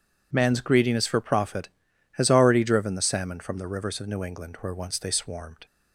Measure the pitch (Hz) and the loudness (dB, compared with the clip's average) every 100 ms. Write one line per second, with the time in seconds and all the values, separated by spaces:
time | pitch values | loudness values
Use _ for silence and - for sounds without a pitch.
0 | _ _ _ 131 123 123 - 127 120 117 | _ _ _ 0 2 0 4 4 4 0
1 | - 117 - 110 101 98 - _ _ _ | 0 -2 0 0 0 -6 -10 _ _ _
2 | _ - 127 131 127 120 113 110 101 92 | _ -2 4 8 8 6 2 0 0 -4
3 | - 101 92 87 - 95 90 98 101 - | -2 -2 -6 -8 -8 -8 -6 -6 -6 -8
4 | 101 101 90 90 85 87 95 90 90 - | -6 -6 -6 -8 -12 -10 -10 -8 -8 -6
5 | 92 - - 85 82 80 - _ _ | -4 -6 -6 -12 -12 -16 -20 _ _